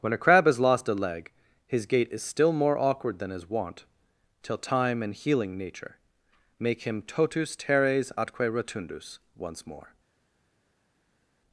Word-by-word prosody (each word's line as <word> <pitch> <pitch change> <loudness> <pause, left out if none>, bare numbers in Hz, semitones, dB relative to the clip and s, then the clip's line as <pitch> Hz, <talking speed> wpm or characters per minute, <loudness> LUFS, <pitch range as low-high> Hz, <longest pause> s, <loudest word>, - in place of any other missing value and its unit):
When 110 +1 -1
a - - -1
crab 180 +4 +8
has 145 -6 +5
lost 130 -1 +3
a - - 0
leg, 85 -4 -6 0.4
his 120 -4 -2
gait 120 +2 +1
is 110 - -7
still 160 +3 +3
more 145 -2 +2
awkward 135 0 -1
than 100 - -7
his 90 -2 -11
wont, 110 -6 -6 0.6
till - - -6
Time 125 -3 -1
and 105 -1 -6
healing 105 -5 -1
Nature 90 -3 -12 0.6
make 115 0 -2
him 110 -4 -5
totus 160 +3 -1
teres 135 -3 +2
atque 115 +1 -2
rotundus 120 0 -8 0.2
once - - -11
more. - - -17
120 Hz, 150 wpm, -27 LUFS, 105-140 Hz, 0.6 s, crab